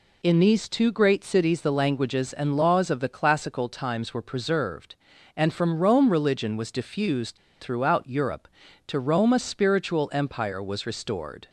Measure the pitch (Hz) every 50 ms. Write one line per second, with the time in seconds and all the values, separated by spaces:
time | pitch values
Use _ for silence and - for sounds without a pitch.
0 | _ _ _ _ - 175 170 165 180 208 220 208 - - - - 226 233 190 -
1 | 214 196 202 190 - - - 190 170 165 170 156 - 151 143 139 139 143 143 127
2 | 139 120 131 131 131 - - - 147 147 143 147 156 170 175 185 185 180 151 123
3 | 135 123 - - - 151 151 147 - 151 - - 123 117 - - 139 127 120 113
4 | 113 - - 120 - - - 127 113 - 165 160 127 95 80 - - _ - _
5 | _ _ - - - - _ - 156 165 - - 175 170 165 156 180 202 233 277
6 | 285 247 180 156 147 143 135 - - 107 107 110 113 - - 127 117 - - 196
7 | 214 196 143 123 117 - - _ _ _ _ _ - - 123 120 131 151 175 -
8 | - 135 123 143 143 113 80 - _ - _ _ - - - _ _ - - 143
9 | 123 143 156 180 214 233 254 247 - - - - 202 196 196 190 - - 175 156
10 | 147 - - 143 143 135 - - 113 101 95 95 101 95 101 101 - 120 107 -
11 | - - 107 87 78 71 62 - - _